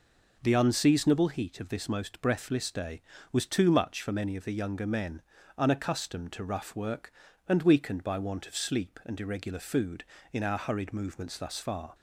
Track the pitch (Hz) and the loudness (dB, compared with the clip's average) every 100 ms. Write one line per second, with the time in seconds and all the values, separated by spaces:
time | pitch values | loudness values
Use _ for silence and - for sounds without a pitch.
0 | _ _ _ _ 117 120 123 117 147 151 | _ _ _ _ 4 6 6 6 4 6
1 | - 147 170 - 95 - 92 104 - 101 | 4 4 2 0 -6 -8 -8 -6 -2 -4
2 | 101 - 123 117 - 127 - - 85 82 | -4 -2 0 0 -2 -4 -4 -6 -6 -10
3 | _ - - 127 - - 185 151 82 - | _ -20 0 0 2 4 6 6 4 -4
4 | - 104 101 95 107 104 98 98 104 110 | -4 -2 -2 -4 -4 -4 -4 -2 -2 -2
5 | 92 80 _ _ - - 135 139 - 165 | -2 -8 _ _ -20 0 2 2 0 -4
6 | - 92 87 - 95 95 - 107 104 117 | -4 -8 -8 -8 -6 -6 -6 -6 -4 -6
7 | - _ - _ - 180 165 147 - 92 | -10 _ -20 _ 0 4 6 6 4 -4
8 | 101 95 98 95 - - - 127 90 - | -2 -4 -4 -6 -8 -8 -2 -2 -4 -12
9 | - 104 98 101 98 90 - 143 95 85 | -10 -8 -6 -6 -6 -8 -2 0 0 -6
10 | - - _ 110 107 101 - 104 95 104 | -14 -20 _ -4 -2 -2 -2 -4 -2 -4
11 | 98 - 90 - - - - 95 80 - | -6 -6 -10 -8 -10 -8 -6 -6 -8 -16